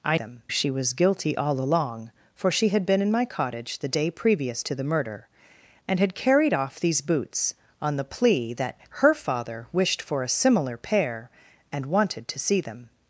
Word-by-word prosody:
I 155 +1 +3
them 120 -7 -4
she 140 - +1
was 130 -2 0
guilty 180 0 +1
all 145 -2 0
along; 130 -6 -1 0.2
for 190 -2 0
she 215 +6 +3
had 205 -2 0
been 195 0 +4
in 205 - +1
my 235 +2 +2
cottage 120 - -5
the 140 - -5
day 155 +3 +1
previous 160 - 0
to - - -3
the 135 -1 -5
murder, 140 -8 -3 0.6
and 190 -1 0
had 195 -1 +2
carried 285 +3 +4
off 135 0 -4
these 165 -4 +2
boots, 145 -3 0 0.3
on 150 -1 -2
the 140 - -3
plea 135 - +1
that 130 0 -4
her 290 +3 +5
father 120 - -5
wished 185 +1 +2
for 140 -3 -3
a 125 - -6
similar 150 - +3
pair, 120 - -1 0.4
and 140 -2 -5
wanted 170 - 0
to 135 - -6
see 195 +7 +2
them. 120 -7 -13
150 Hz, 190 wpm, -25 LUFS, 125-195 Hz, 0.6 s, her